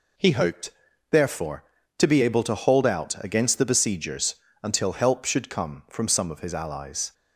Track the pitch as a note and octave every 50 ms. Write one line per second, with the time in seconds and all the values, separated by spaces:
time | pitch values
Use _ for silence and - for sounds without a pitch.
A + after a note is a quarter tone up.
0 | _ _ _ _ - F#3+ C#3 - F2+ F2 E2 - - - _ _ _ _ _ _
1 | _ _ - D#3 C#3+ B2+ - - E2+ D#2 C#2+ C#2+ _ _ _ _ _ _ _ -
2 | - D#3 D3+ D3 B2 A#2+ A2 A#2 G#2+ - A2 - - - C3 C3+ B2+ B2 G2 E2
3 | D2 - - - - F#2 - A2 B2 B2+ - - C3+ A2+ B2 - - A#2 G2 E2
4 | - D#2+ C#2 C#2 - - - _ _ _ _ _ - G#2 - - G#2 F#2+ F2 -
5 | B2 B2+ B2+ B2+ - - - C#3 - - - A2 F2+ D#2+ C#2+ C#2 - _ - -
6 | A2+ G#2 - - G2 E2+ D#2 - - F2 E2+ D#2+ D#2+ D#2+ C#2+ C#2 C#2+ C#2 D2 -
7 | - - _ _ _ _ _